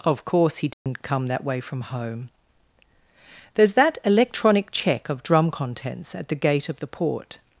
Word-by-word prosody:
Of 155 -5 0
course 165 -3 +2
he 150 - -1
didn't 130 -2 -9
come 130 -2 -2
that 125 +1 -3
way 130 -3 -3
from 130 0 -8
home. 120 0 -8 1.2
There's 215 -2 +6
that 280 +7 +5
electronic 215 -2 +4
check 185 - 0
of 140 -4 -4
drum 160 +2 +4
contents 135 +3 -8
at - - -10
the 155 - -1
gate 145 -1 +1
of - - -7
the - - -8
port. - - -5
150 Hz, 175 wpm, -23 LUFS, 130-190 Hz, 1.2 s, There's